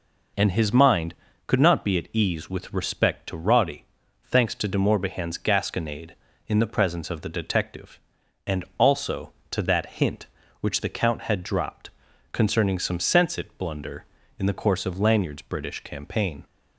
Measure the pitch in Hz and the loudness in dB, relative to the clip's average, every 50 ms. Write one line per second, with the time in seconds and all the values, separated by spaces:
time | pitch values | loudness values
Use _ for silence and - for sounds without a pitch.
0 | _ _ _ _ _ _ _ - 104 101 90 110 113 104 104 127 139 135 107 87 | _ _ _ _ _ _ _ 2 2 4 4 2 0 4 6 6 6 6 6 2
1 | 80 85 - _ _ _ _ _ _ - - 127 143 170 165 - - 107 95 85 | 0 -4 -8 _ _ _ _ _ _ 0 2 4 6 4 4 4 2 2 0 0
2 | 82 - - 113 107 95 85 80 78 - 95 90 - - 101 95 87 - - _ | 0 0 0 0 2 2 0 -4 -6 -6 -6 -6 -6 -2 -4 -4 -2 -4 0 _
3 | - 95 - - _ - - 82 82 101 120 123 98 82 76 - _ _ _ _ | 2 2 2 -2 _ -10 -10 -4 0 2 4 4 2 0 -4 -12 _ _ _ _
4 | _ _ _ _ _ _ - 127 120 107 - _ - 101 98 98 98 104 107 98 | _ _ _ _ _ _ 2 2 2 2 -2 _ -4 -2 0 2 2 4 2 2
5 | 95 92 - - 87 85 80 - _ - 101 98 - - - 92 82 78 76 76 | 0 -4 -4 -4 -6 -6 -6 -4 _ 0 0 0 0 -2 -6 -4 -6 -4 -8 -10
6 | 85 82 - _ _ _ _ _ _ - 107 107 113 107 - - 101 87 85 85 | -12 -14 -18 _ _ _ _ _ _ 0 2 2 2 2 2 2 2 2 0 -4
7 | 80 - 87 80 - 85 82 90 82 - - 110 104 - - - - - - _ | -4 -4 -6 -6 -6 -6 -6 -6 -6 -2 -2 -2 -2 -2 -12 -16 -16 -18 -20 _
8 | _ _ _ _ _ _ _ _ _ - 98 92 - - _ - 117 135 139 - | _ _ _ _ _ _ _ _ _ -4 -2 -2 -4 -8 _ 2 4 4 4 2
9 | - - 76 69 - - _ _ _ _ - - 92 92 90 85 - - - - | -2 -6 -6 -6 -8 -12 _ _ _ _ -4 -2 0 2 0 0 0 -6 -2 0
10 | 147 110 - - - _ _ _ _ _ _ _ - 107 - - - - - - | 0 0 0 -6 -16 _ _ _ _ _ _ _ -4 -4 -2 -2 -4 -6 -4 0
11 | - 117 117 - - - 107 92 92 - 101 90 78 - - _ - - _ _ | 0 0 0 -2 -2 -4 -4 -2 -2 -2 -2 -2 -2 -4 -8 _ -20 -20 _ _
12 | _ _ _ _ _ _ - - 117 101 - 113 104 98 95 92 - - 90 85 | _ _ _ _ _ _ 0 0 0 2 2 2 2 2 0 -2 -2 -4 -4 -4
13 | - - - 175 180 - - - 80 - _ _ 95 82 78 73 - 71 71 73 | -2 2 2 2 2 2 -2 -8 -8 -10 _ _ -6 -6 -6 -6 -8 -8 -10 -10
14 | - _ _ _ _ _ _ - 95 98 95 - - 107 92 - - 98 87 92 | -14 _ _ _ _ _ _ -2 0 0 0 2 0 0 0 0 -2 -6 -2 0
15 | 101 110 113 107 92 76 73 69 - _ 78 78 73 73 - - - - 76 71 | 2 4 4 2 2 -2 -6 -12 -8 _ -6 -6 -6 -6 -10 -10 -12 -12 -12 -12
16 | 73 - - 113 104 90 73 - - _ _ _ _ _ _ | -12 -4 -4 -2 -2 -2 -4 -8 -16 _ _ _ _ _ _